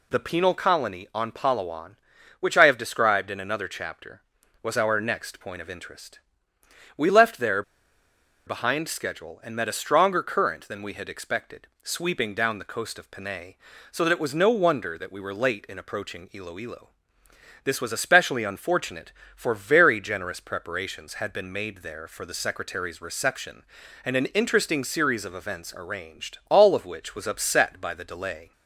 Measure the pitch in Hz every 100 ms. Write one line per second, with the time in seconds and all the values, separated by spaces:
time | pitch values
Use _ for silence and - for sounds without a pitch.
0 | _ 123 - 170 185 175 196 170 117 90
1 | 98 110 113 - 139 120 90 82 85 107
2 | _ _ - _ 180 180 156 120 113 -
3 | 113 101 95 98 98 107 92 - 87 78
4 | - - _ _ _ _ 113 117 107 107
5 | 113 95 - - 98 90 85 87 - -
6 | - - _ _ _ _ _ - - -
7 | 160 202 226 - 117 98 - _ _ _
8 | _ _ _ _ - 101 117 143 160 -
9 | 98 87 82 80 120 113 110 - - 151
10 | 190 180 - - 170 76 - 104 104 98
11 | 95 85 - 117 _ - - _ - -
12 | 175 170 110 98 113 104 - - 110 -
13 | - - 98 92 87 _ - - - -
14 | 165 170 151 151 202 233 175 139 92 82
15 | 90 98 95 98 131 101 - 95 - 104
16 | 98 87 87 101 87 90 117 - - _
17 | _ _ _ - - - - 131 120 110
18 | - 180 175 127 104 98 - 175 - 85
19 | - - - - 127 107 101 151 165 110
20 | 98 101 90 92 - 98 - 87 95 -
21 | 78 - 104 101 92 95 107 95 82 78
22 | 80 - 90 - 110 - 98 98 90 80
23 | 85 - - - - - _ - - -
24 | 127 131 135 196 226 220 - 151 127 165
25 | 147 117 95 90 104 87 82 - 92 101
26 | 80 80 - - _ 170 208 131 90 80
27 | - 107 104 95 - 151 117 92 90 85
28 | 87 87 95 80 82 _